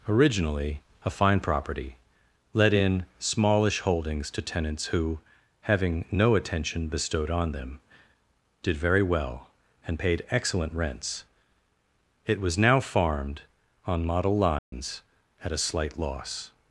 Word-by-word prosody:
Originally 80 - +3 0.2
a - - +1
fine 100 0 +4
property 65 -8 -3 0.6
let 105 -1 +6
in 95 -2 +3
smallish 105 -1 +3
holdings 80 -5 -1
to - - -5
tenants 75 -2 -4
who, 80 -2 -1 0.4
having 90 -5 +1
no 110 +4 +5
attention 80 0 -2
bestowed 75 0 -2
on 85 -2 -1
them, 65 +1 -10 0.8
did - - 0
very 85 +6 +3
well 75 -10 -2 0.4
and 80 -2 -4
paid 85 -3 0
excellent 95 -10 0
rents, 80 -7 -4 1.0
it 110 -2 0
was 90 -3 -1
now 125 +5 +7
farmed 75 - -1 0.4
on 85 -2 -1
model 90 +4 +1
lines 70 -9 -1 0.4
at - - -5
a - - -3
slight - - -1
loss. 70 -1 -6
85 Hz, 125 wpm, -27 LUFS, 75-100 Hz, 1.0 s, now